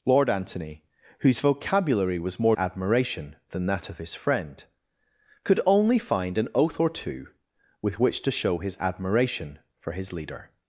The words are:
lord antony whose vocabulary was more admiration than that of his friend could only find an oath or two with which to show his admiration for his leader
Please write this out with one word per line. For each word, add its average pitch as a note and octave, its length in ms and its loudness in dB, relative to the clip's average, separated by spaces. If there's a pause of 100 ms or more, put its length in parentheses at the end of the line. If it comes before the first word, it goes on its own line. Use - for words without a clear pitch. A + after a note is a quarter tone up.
lord C3 240 4
antony F2+ 540 -4 (360)
whose B2+ 200 4
vocabulary C#3 760 2
was F2 220 -4
more A2 160 4
admiration F#2 800 -2 (160)
than F#2 160 -4
that F#2+ 240 -2
of F2 80 -14
his E2+ 160 -10
friend F2+ 500 -4 (800)
could - 240 2
only G#3+ 320 4
find F#2 400 0
an A2+ 160 0
oath D3+ 240 2
or E3 120 2
two C2+ 380 -8 (540)
with G2+ 160 -2
which A#2+ 240 2
to - 80 2
show F#2 280 0
his F#2+ 200 -6
admiration F#2 800 -2 (180)
for - 160 -10
his F#2 200 -6
leader D2+ 380 -10 (180)